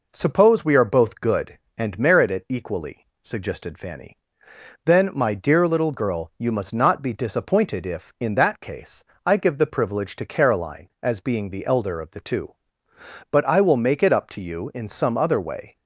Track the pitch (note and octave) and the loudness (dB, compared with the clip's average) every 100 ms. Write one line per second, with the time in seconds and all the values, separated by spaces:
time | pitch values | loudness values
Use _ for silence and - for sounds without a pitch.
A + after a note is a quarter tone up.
0 | _ - E3 D#3+ A3 A3 D#3 C#3 A2 C3+ | _ -4 -2 6 6 6 4 4 4 4
1 | A2 - A#2 F#2 C#2 - _ - A2+ F#2+ | 2 0 0 0 -2 -14 _ -6 -6 0
2 | C#3 F3+ A2 F#2+ _ B2+ - F#2+ D2+ - | 4 4 4 -2 _ -8 -4 -6 -6 -14
3 | _ _ - A2+ F#2+ F2 F2+ D2+ F#2+ C#2+ | _ _ -8 -6 -6 -6 -10 -10 -12 -12
4 | - _ _ _ _ - - - - F3 | -16 _ _ _ _ -20 -20 -6 2 4
5 | G3 C#3+ A#2 G#2 C#3+ D#3+ F3 D#3+ D#3+ C#3 | 2 0 -2 0 2 2 2 0 -2 -2
6 | G#2 E2+ E2 _ A#2 G#2+ G2 A2+ C#3+ F#3 | -4 -4 -8 _ -2 -2 -4 2 2 2
7 | C3+ A2+ A#2 B2 - G3 A3 G2+ F2+ E2 | -4 -6 -4 -4 0 0 0 -4 -6 -8
8 | - _ A#2 G#2+ F3+ - - C#2 A1+ - | -12 _ -4 2 0 0 -14 -14 -14 -20
9 | _ _ - G3+ F3+ C#3 D3+ - G#2 G2+ | _ _ 0 2 0 0 -2 0 -2 -2
10 | G2+ - A#2 - C#3 G2 E2 D2+ E2+ _ | -6 -8 -8 2 2 2 -4 -12 -20 _
11 | B2 A2+ C#3 A#2 G2+ F#2+ - B2+ G2 E2 | -6 -4 -4 -4 -4 -6 -2 -2 -2 -6
12 | D#2+ - - A2 D2 _ _ _ _ _ | -10 -12 -6 -6 -6 _ _ _ _ _
13 | - - - C#3+ C#3 E3 G3 C3 A#2+ C#3+ | -20 -20 0 0 2 2 4 2 2 2
14 | F#3+ A#2 - - F2 E2 G#2+ B2 G#2+ - | 2 2 0 -12 -8 -6 -8 -10 -10 -2
15 | C3+ A#2 E3 B2+ D#2+ C2+ - _ | -2 0 0 0 -2 -10 -14 _